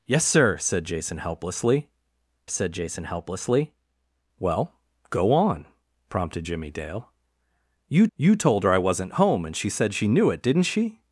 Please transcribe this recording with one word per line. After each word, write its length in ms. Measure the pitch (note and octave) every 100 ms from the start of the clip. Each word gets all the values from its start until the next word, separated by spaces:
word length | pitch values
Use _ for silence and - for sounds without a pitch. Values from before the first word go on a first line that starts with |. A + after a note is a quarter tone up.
"Yes, 200 | - C#3
sir," 320 | - D#3+ A#2+ D#2+
said 260 | - F#2+
Jason 360 | D#2+ E2+ - E2
helplessly 680 | E2+ E2 F2 - A#2 C#3 - _ _ _ _ _ -
said 260 | - F#2+
Jason 340 | E2+ E2 - F2
helplessly. 680 | F2 - F#2 - B2+ D3+ _ _ _ _ _ _ _
"Well, 340 | F2+ E2 D#3+ _ _ _ _
go 220 | - F#2+
on," 340 | D3 G3+ D2+ - _ _ _ _
prompted 360 | G2+ F2 F2+
Jimmie 280 | E2 E2 D2+
Dale. 420 | D2 D2+ F#2+ - _ _ _ _ _ _ _ _
"You 180 | D3+ A3 -
you 180 | D#3
told 300 | G#3+ D#3 G2+
her 80 | G2
I 60 | F#2
wasn't 360 | F#2 F2+ F#2
home, 320 | - G3 A2+ D#2+
and 100 | D#2
she 140 | G#2
said 240 | - A2
she 140 | - G#2
knew 220 | C#3+ F#3+
it, 120 | F2+
didn't 220 | B2 D3+
she? 360 | F3+ G#3+ A3+ - _